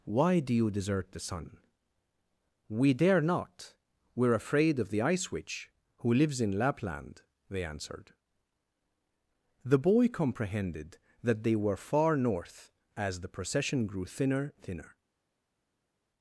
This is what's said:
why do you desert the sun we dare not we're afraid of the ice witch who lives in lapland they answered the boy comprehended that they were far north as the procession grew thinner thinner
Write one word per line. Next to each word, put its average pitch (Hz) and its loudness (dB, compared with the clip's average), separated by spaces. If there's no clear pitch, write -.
why 160 4
do 123 0
you 113 2
desert 98 -2
the 92 -12
sun 80 -10
we 131 4
dare 165 4
not 151 -4
we're 120 4
afraid 143 2
of 101 -2
the 104 0
ice 180 0
witch - -10
who 120 0
lives 135 2
in 101 0
lapland 101 -4
they 95 -4
answered - -10
the 127 4
boy 208 4
comprehended 98 -4
that 110 0
they 113 2
were 104 0
far 156 0
north 113 -4
as 98 -4
the 92 -12
procession 127 -4
grew 98 -6
thinner 135 -2
thinner - -12